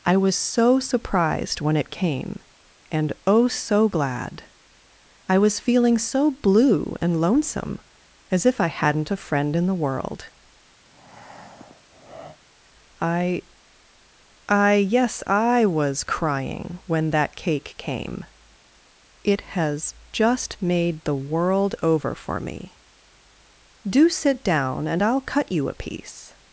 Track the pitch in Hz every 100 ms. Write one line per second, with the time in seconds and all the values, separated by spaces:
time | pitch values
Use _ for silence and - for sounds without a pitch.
0 | - 190 190 185 - - 233 262 262 233
1 | - 185 160 151 - - 151 156 - -
2 | 180 135 - - _ _ _ _ _ 156
3 | 151 - - 220 240 - - 208 220 165
4 | 139 120 - - - _ _ _ _ _
5 | _ _ - 185 208 - - 247 240 233
6 | - 262 302 262 202 202 269 170 - -
7 | 175 165 170 269 302 - - - _ _
8 | _ _ _ 180 247 - 165 - 151 147
9 | 151 196 - 143 147 165 180 185 147 131
10 | - - - _ _ _ _ _ _ _
11 | - - - - - - - - _ -
12 | - - - - _ _ _ _ _ -
13 | 165 170 180 180 - _ _ _ _ _
14 | _ _ _ _ - 202 202 208 196 240
15 | 247 - - 202 233 240 220 156 143 139
16 | - - 160 139 131 - - 180 - 160
17 | 160 151 147 - - 151 - - - 123
18 | - - - _ _ _ _ _ _ _
19 | _ _ - 196 - 180 156 147 - -
20 | - - 220 247 - - 175 175 170 156
21 | - 139 139 160 180 190 202 - 165 160
22 | 123 - - - - - - _ _ _
23 | _ _ _ _ _ _ _ _ 202 233
24 | 330 - 285 269 - 156 131 131 156 170
25 | 208 262 262 - - 170 135 - - -
26 | - - - - _